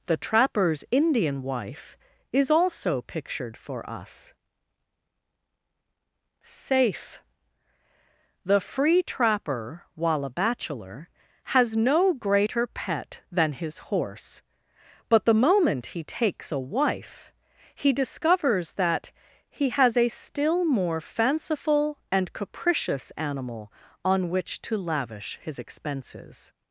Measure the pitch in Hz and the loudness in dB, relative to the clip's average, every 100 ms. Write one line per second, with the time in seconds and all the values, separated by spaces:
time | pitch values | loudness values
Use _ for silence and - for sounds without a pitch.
0 | - 160 - 220 262 - 180 151 - 269 | -2 -2 2 2 2 2 2 0 0 2
1 | 330 262 156 139 131 127 104 139 - - | 4 2 2 0 -2 -4 -4 -10 -18 -20
2 | _ _ _ 262 269 311 359 - 190 135 | _ _ _ 0 4 4 2 0 -2 -2
3 | - 165 - - 120 113 - 127 - 107 | -4 -8 -6 -8 -8 -10 -8 -8 -6 -10
4 | - - - _ _ _ _ _ _ _ | -10 -14 -16 _ _ _ _ _ _ _
5 | _ _ _ _ _ _ _ _ _ _ | _ _ _ _ _ _ _ _ _ _
6 | _ _ _ _ - - - 262 247 - | _ _ _ _ -16 -12 0 4 4 0
7 | - - _ _ _ _ _ _ _ _ | -12 -20 _ _ _ _ _ _ _ _
8 | _ _ _ _ 180 202 - - 294 349 | _ _ _ _ 2 2 2 0 4 4
9 | - - 233 208 - 123 110 170 _ - | 2 0 2 2 -2 -4 -6 -12 _ -4
10 | 165 151 135 131 208 240 - 131 92 110 | 0 0 -2 -2 -2 -2 -6 -8 -10 -12
11 | 170 _ _ _ - 262 240 220 233 311 | -14 _ _ _ 0 2 2 2 2 4
12 | 381 269 202 202 208 240 240 - - 147 | 2 0 2 2 2 -2 -4 -6 -4 -4
13 | - - _ 180 156 135 160 - - 196 | -4 -16 _ -2 0 -2 -8 -8 -2 -2
14 | 110 101 - - _ _ _ _ - - | -2 -6 -12 -12 _ _ _ _ -20 -20
15 | _ 220 - 220 262 403 302 135 - 175 | _ 4 6 4 6 4 4 0 -4 -8
16 | 151 - 226 - - 143 131 208 285 101 | -8 -2 -2 -2 -4 -4 -2 0 0 -2
17 | - - - _ _ _ - - 285 262 | -8 -20 -20 _ _ _ -20 0 0 2
18 | 262 - 320 359 285 196 165 - 175 165 | -2 0 2 2 2 0 -2 -2 0 0
19 | - _ _ _ _ - 277 254 254 233 | -4 _ _ _ _ -2 -2 4 4 4
20 | 240 - - - 302 349 339 233 175 160 | 0 -2 -8 -2 0 2 2 2 2 -2
21 | - - 233 311 - 208 - 294 302 - | -4 0 0 0 -2 -4 2 2 0 -6
22 | _ 190 185 - 202 - 349 - - 139 | _ 0 0 -6 -10 -2 0 0 0 -4
23 | - - 151 139 127 113 104 _ - _ | -6 -6 -4 -4 -4 -8 -10 _ -20 _
24 | 185 190 175 185 - - - 214 170 156 | 2 2 2 -2 -2 -10 -4 -4 -2 -2
25 | 120 107 - - - 139 117 - 156 139 | -4 -8 -10 -10 -8 -8 -10 -8 -4 -6
26 | - - 104 - - _ _ | -8 -14 -14 -16 -18 _ _